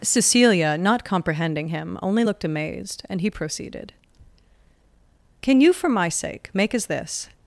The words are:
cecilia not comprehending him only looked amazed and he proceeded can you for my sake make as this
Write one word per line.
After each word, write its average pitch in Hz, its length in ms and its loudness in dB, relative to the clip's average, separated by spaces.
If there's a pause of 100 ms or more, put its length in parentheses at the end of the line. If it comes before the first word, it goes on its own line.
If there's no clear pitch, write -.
cecilia 202 760 4
not 208 240 2
comprehending 160 640 -2
him 160 320 -8
only 214 220 0
looked 208 240 -2
amazed 156 640 -6
and 185 100 -4
he 202 100 -2
proceeded - 640 -10 (1500)
can 262 180 4
you 330 120 8
for 359 160 0
my 196 200 2
sake - 460 -8
make 202 180 0
as 233 140 -2
this - 420 -8 (200)